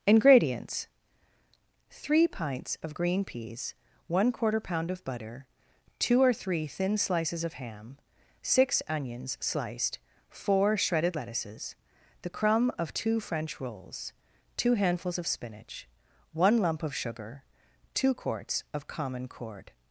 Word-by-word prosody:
INGREDIENTS. 230 +4 +7 1.0
Three 315 +3 +4
pints 150 - -4
of 160 -1 -8
green 180 +3 0
peas, 115 -2 -7 0.3
one 195 +8 +3
quarter 220 -2 0
pound 165 -2 -3
of 185 0 -5
butter, 120 +1 -8 0.5
two 245 +2 +5
or 255 -1 +7
three 175 -8 -3
thin 190 +8 -1
slices 170 -4 0
of 165 -1 -4
ham, 115 +1 -11 0.4
six 260 0 +4
onions 130 -4 -4
sliced, - - -1 0.3
four 205 +1 +2
shredded 170 -3 +2
lettuces, 115 -6 -5 0.5
the 175 - -6
crumb 220 +6 +3
of 170 -2 -4
two 225 0 0
French 160 -7 -4
rolls, 110 -8 -8 0.4
two 245 0 +3
handfuls 180 -3 0
of 175 - -5
spinach, 110 - -6 0.4
one 195 +8 +4
lump 165 -4 0
of 150 -3 -3
sugar, 115 +3 -6 0.5
two 265 -1 +4
quarts - - -3
of 150 0 -5
common 130 -4 -5
cord. 110 -6 -12
165 Hz, 130 wpm, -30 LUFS, 130-210 Hz, 1.0 s, INGREDIENTS